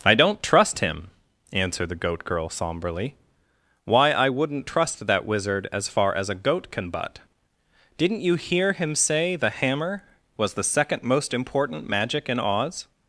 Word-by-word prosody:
"I - - +8
don't - - +5
trust - - +5
him," - - -3 0.4
answered 90 -2 -1
the 90 - -6
Goat 85 0 -4
Girl 80 -2 -3
somberly. 85 - -6 0.7
"Why 145 - +6
I 135 -3 +4
wouldn't 145 +1 -2
trust 165 0 -1
that - - +2
Wizard 100 -2 -2
as 100 0 -3
far 100 0 +1
as 95 0 -2
a 100 - -3
goat 95 - -2
can 90 - -6
butt. - - -7 0.8
Didn't 195 +7 0
you 175 -1 +2
hear 180 +3 +1
him 165 -5 -3
say 160 +4 +3
the 175 - 0
hammer 160 +9 -2 0.3
was - - -1
the - - -4
second 150 -2 +1
most 130 +2 0
important 140 +3 -3
magic 115 +8 -1
in 125 -1 0
Oz? 100 -3 -2
130 Hz, 170 wpm, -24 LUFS, 100-155 Hz, 0.8 s, I